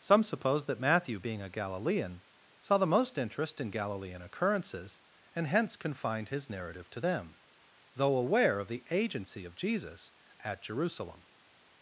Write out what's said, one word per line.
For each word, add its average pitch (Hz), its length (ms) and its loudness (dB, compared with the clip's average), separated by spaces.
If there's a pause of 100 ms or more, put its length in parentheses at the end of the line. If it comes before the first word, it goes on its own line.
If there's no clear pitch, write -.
Some 214 200 8
suppose 143 420 0
that 117 140 -2
Matthew, 135 400 2
being 107 240 -4
a 95 60 -8
Galilean, 95 720 -2 (360)
saw 202 200 2
the 190 80 4
most 214 320 4
interest 139 420 -2
in 117 80 -2
Galilean 98 540 -4
occurrences, 180 720 -2 (380)
and 165 100 0
hence 202 300 2
confined 110 540 -2
his 139 200 -6
narrative 90 400 -8
to 120 120 -8
them, 117 380 -2 (560)
though 139 220 4
aware 131 440 4
of 98 100 -4
the 120 200 -6
agency 151 540 -2
of 87 120 -12
Jesus 147 560 -4 (280)
at 104 220 -6
Jerusalem. 107 640 -6 (560)